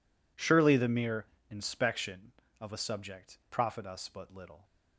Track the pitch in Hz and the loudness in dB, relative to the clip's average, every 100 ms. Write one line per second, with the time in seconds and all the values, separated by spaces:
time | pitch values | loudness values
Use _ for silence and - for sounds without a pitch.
0 | _ _ _ - - 160 151 135 120 120 | _ _ _ -10 4 8 8 6 4 0
1 | 117 110 - _ _ 104 - - 120 - | -2 -4 -8 _ _ -12 -10 -2 -2 -2
2 | - 92 104 _ _ _ 107 107 - 104 | -8 -10 -18 _ _ _ -12 -8 -6 -8
3 | 101 95 - - _ - 117 - 98 92 | -10 -16 -18 -20 _ -2 -2 -2 -12 -12
4 | - 98 87 95 87 78 _ _ _ | -14 -14 -16 -16 -18 -20 _ _ _